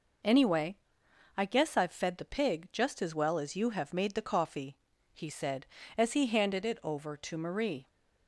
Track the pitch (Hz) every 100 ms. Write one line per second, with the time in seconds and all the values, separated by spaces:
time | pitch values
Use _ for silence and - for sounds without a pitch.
0 | _ _ 202 262 247 160 156 202 _ _
1 | _ _ - - 196 247 311 - 180 -
2 | 185 180 247 - 285 160 - - 269 -
3 | 175 160 151 170 143 185 233 196 139 175
4 | 202 214 - 190 160 151 135 - _ _
5 | _ - 156 - 147 135 - - - -
6 | 226 294 262 220 202 190 220 226 156 147
7 | 151 147 - 165 165 190 226 135 - _
8 | _ _